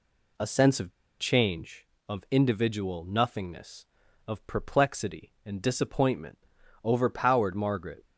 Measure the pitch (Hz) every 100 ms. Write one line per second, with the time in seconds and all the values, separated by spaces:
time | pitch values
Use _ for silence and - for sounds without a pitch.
0 | _ _ _ _ 107 - 135 131 92 _
1 | _ _ - 127 107 82 - - _ _
2 | - 101 _ 135 131 104 113 107 95 87
3 | 87 104 123 - 90 82 - - _ _
4 | _ _ - 107 - 107 - - 139 -
5 | 104 82 - _ 104 101 127 123 123 -
6 | 131 90 78 - _ _ - _ 110 120
7 | 123 - 127 131 101 95 104 101 85 78
8 | _